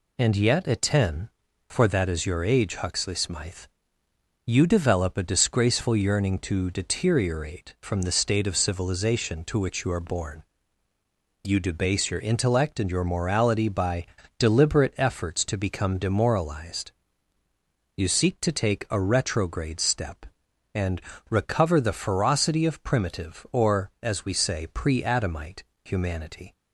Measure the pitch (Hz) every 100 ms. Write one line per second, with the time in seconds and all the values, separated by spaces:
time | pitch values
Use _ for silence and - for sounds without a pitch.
0 | _ - 117 101 107 151 - 113 - 151
1 | 98 78 107 _ _ _ _ - 113 98
2 | 92 85 - 85 87 131 107 - 95 -
3 | - 87 - 82 80 - - _ _ _
4 | _ _ _ _ - 120 170 220 135 92
5 | 92 - 90 95 - 123 120 - - 110
6 | 98 101 98 92 - 98 92 92 90 -
7 | 180 156 90 80 78 78 - - - 101
8 | 90 - - 101 98 87 - 90 92 92
9 | 107 117 - 82 82 110 92 - 92 87
10 | 82 87 78 78 - _ _ _ _ _
11 | _ _ _ _ 98 98 92 82 92 101
12 | - 87 107 117 127 123 147 - 98 90
13 | 90 87 87 104 120 110 110 95 90 87
14 | - - - _ 120 117 151 147 135 -
15 | 131 - 85 - - 104 98 - 98 95
16 | 98 98 117 107 78 76 82 - - _
17 | _ _ _ _ _ _ _ _ _ -
18 | 95 - 175 - - 147 110 101 - 104
19 | 95 127 - 120 92 85 80 80 - -
20 | 82 - - _ _ _ _ 107 95 90
21 | - - _ 110 - - 160 170 110 -
22 | - 95 110 143 - 156 160 147 - 127
23 | 87 - 85 - - 123 110 101 95 _
24 | 117 98 101 90 - 80 80 - 147 127
25 | 113 123 101 78 73 - - _ - 98
26 | 90 82 78 - - _ _